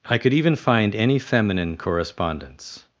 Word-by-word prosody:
I 120 - +3
could 130 +3 +1
even 160 +2 +3
find 110 -7 +1
any 125 +6 +2
feminine 100 -10 -1
correspondence. 85 -5 -6
110 Hz, 140 wpm, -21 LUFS, 85-130 Hz, -, I